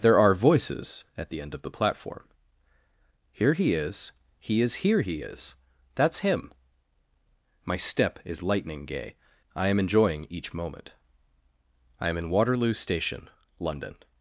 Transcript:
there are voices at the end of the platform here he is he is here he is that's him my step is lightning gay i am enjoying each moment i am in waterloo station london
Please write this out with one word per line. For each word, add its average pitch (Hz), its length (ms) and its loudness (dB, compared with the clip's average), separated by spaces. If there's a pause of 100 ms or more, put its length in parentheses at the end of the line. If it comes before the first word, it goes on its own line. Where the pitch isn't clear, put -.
there 110 180 8
are 104 140 8
voices - 680 2 (120)
at 82 140 -8
the 78 100 -8
end 73 140 -10
of 73 80 -10
the - 80 -10
platform - 580 -4 (1040)
here 127 220 2
he 156 220 2
is - 360 -2 (280)
he 110 220 0
is 120 140 2
here 202 260 2
he 87 220 -4
is - 340 -10 (400)
that's 147 240 0
him - 340 -2 (1120)
my 90 120 -2
step - 480 2
is 87 180 -8
lightning 80 420 -4
gay 76 320 -10 (380)
i 95 140 0
am 101 100 2
enjoying 92 500 2
each 85 240 -10
moment 85 400 -10 (1040)
i 87 100 -2
am 85 100 -2
in 82 100 -6
waterloo 117 460 2
station - 560 -4 (280)
london 73 360 -6 (260)